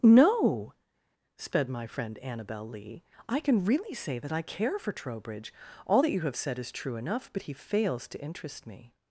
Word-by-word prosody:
"No," 270 - +9 0.6
sped 135 -3 0
my 120 -2 -5
friend 110 -1 -6
Annabel 110 -4 -7
Lee, 110 +5 -12 0.3
"I 265 +5 +1
can 250 - +3
really 300 - +1
say 145 - -4
that 145 +5 -7
I 160 +1 0
care 220 - -2
for 210 - -4
Trowbridge. 110 - -8 0.3
All 270 - +7
that 300 +3 +5
you 190 - 0
have 150 -5 -2
said 130 -2 -2
is 125 - -6
true 125 -4 -5
enough, 205 - -4
but 195 - -5
he 145 - -7
fails 190 - -1
to - - -10
interest 150 0 -9
me." 115 +2 -16
145 Hz, 190 wpm, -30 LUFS, -, 0.6 s, No